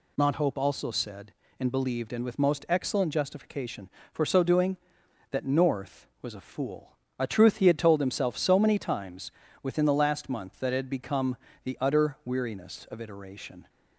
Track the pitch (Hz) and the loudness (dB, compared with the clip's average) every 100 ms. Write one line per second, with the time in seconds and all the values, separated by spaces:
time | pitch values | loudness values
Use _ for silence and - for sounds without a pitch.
0 | _ - 143 135 147 135 143 139 131 - | _ 0 0 2 -2 0 -2 -2 -6 -4
1 | - 98 104 _ _ _ 127 131 127 120 | -6 -10 -16 _ _ _ -2 0 -2 -4
2 | 113 120 123 117 139 147 - 175 - 208 | -6 -6 -6 0 0 0 -2 -2 0 0
3 | 175 147 139 - - 143 123 - 95 - | 0 0 -4 -8 -10 -8 -8 -10 -14 -18
4 | - - 151 185 175 180 185 185 _ _ | -16 -4 2 4 4 4 2 -2 _ _
5 | _ _ _ 131 123 147 175 104 98 - | _ _ _ -4 2 4 4 2 -8 -18
6 | _ _ 123 107 - - 127 90 - _ | _ _ -10 -10 -12 -8 -8 -8 -16 _
7 | _ - 135 - 220 - 185 165 165 156 | _ -6 -2 6 6 8 4 6 4 4
8 | 135 - 127 - - 190 214 208 - 120 | 2 0 -2 -2 2 4 4 2 -2 -6
9 | 95 90 - _ - - 131 135 151 143 | -6 -14 -16 _ -20 -8 -6 0 2 4
10 | 147 151 - 120 95 _ 127 127 135 131 | 2 0 -4 -6 -6 _ -2 -2 -4 -8
11 | - 139 131 123 - - 127 131 135 151 | -4 -2 -2 -4 -12 -12 -10 -2 0 2
12 | 151 139 127 127 123 101 90 - - 113 | 0 -4 -6 -4 -4 -8 -12 -16 -14 -12
13 | 110 101 95 101 - 95 85 _ _ | -10 -12 -14 -14 -16 -18 -20 _ _